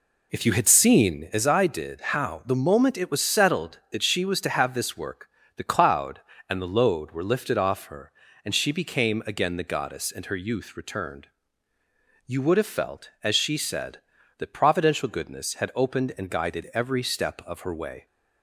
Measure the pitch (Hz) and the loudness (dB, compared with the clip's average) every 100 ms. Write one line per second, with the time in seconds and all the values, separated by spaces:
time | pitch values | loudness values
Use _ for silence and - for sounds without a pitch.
0 | _ _ _ - 117 107 113 - 233 220 | _ _ _ 0 2 4 6 6 8 8
1 | 98 73 80 107 127 170 185 87 69 67 | 6 2 -4 0 2 4 2 -2 -10 -8
2 | - 151 117 80 120 131 143 214 262 190 | -4 -4 -4 -8 -2 0 4 4 4 2
3 | 180 143 - - 190 120 85 - _ 110 | -4 -2 0 4 4 4 -4 -12 _ -4
4 | - 180 190 185 - 160 127 127 113 - | 0 0 0 -2 0 2 0 0 -6 -6
5 | 71 - - _ _ - - - 170 78 | -10 -10 -20 _ _ -12 0 4 4 4
6 | 67 - _ - - 92 90 104 123 82 | -4 -12 _ -20 -8 -6 -2 2 2 2
7 | 76 82 95 131 - 110 95 98 - 71 | -6 -8 -4 -4 0 0 0 -2 -8 -16
8 | 69 _ _ _ - - 147 160 170 - | -18 _ _ _ -4 -2 0 -2 -4 0
9 | 113 107 110 101 92 87 87 80 69 69 | 0 0 -4 -2 -2 -2 -4 -4 -4 -8
10 | - 98 87 95 98 110 - - - 110 | -8 -8 -8 -6 -4 -6 -8 -14 -10 -8
11 | 78 69 - _ _ _ _ _ _ _ | -8 -12 -20 _ _ _ _ _ _ _
12 | _ _ - 131 139 185 208 - 64 71 | _ _ -6 -2 2 2 2 -4 -6 -8
13 | - _ 107 107 - 151 - 78 65 - | -18 _ 0 0 0 -4 -4 -6 -8 -14
14 | _ _ _ _ - - 143 156 156 147 | _ _ _ _ -12 4 4 6 2 2
15 | 123 82 76 67 - - 101 - 127 131 | -4 -6 -8 -8 -10 -4 -4 0 -2 0
16 | 127 - 95 87 85 85 - 117 123 127 | -4 -4 -6 -2 -2 -6 -4 -4 -2 -2
17 | 123 - 82 - - 87 92 80 76 64 | -2 -2 -4 -4 -12 -10 -8 -6 -8 -10
18 | _ _ _ _ | _ _ _ _